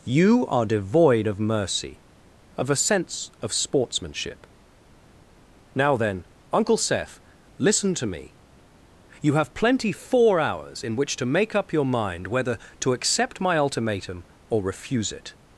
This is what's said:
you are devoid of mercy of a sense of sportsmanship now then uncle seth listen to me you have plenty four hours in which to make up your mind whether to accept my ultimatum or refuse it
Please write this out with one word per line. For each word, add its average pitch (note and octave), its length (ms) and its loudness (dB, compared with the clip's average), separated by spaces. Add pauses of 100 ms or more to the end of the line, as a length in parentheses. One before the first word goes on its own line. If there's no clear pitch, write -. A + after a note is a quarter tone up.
you F#3+ 440 4
are B2 180 2
devoid A2 640 4
of G2+ 120 -4
mercy G#2+ 600 -4 (560)
of B2+ 120 -4
a C#3+ 60 2
sense - 560 -2 (100)
of A2 120 -6
sportsmanship - 960 -4 (1300)
now C#3 220 4
then G2+ 280 -2 (280)
uncle A3 240 2
seth - 420 -4 (380)
listen F#3 380 2
to A#2+ 120 -4
me C#2+ 280 -10 (840)
you D3 120 2
have D3+ 200 0
plenty A#3 380 2
four A3+ 480 4
hours E2 440 -4
in A#2 120 -4
which C#3+ 220 -2
to C3 80 -4
make F3 300 0
up G3+ 180 -2
your D3+ 120 2
mind G2+ 420 -2
whether B2 300 -2 (220)
to C3 140 0
accept - 480 -2
my F3+ 160 2
ultimatum G#2+ 640 -2 (260)
or A2 140 0
refuse F#2+ 480 -4
it - 240 -16 (220)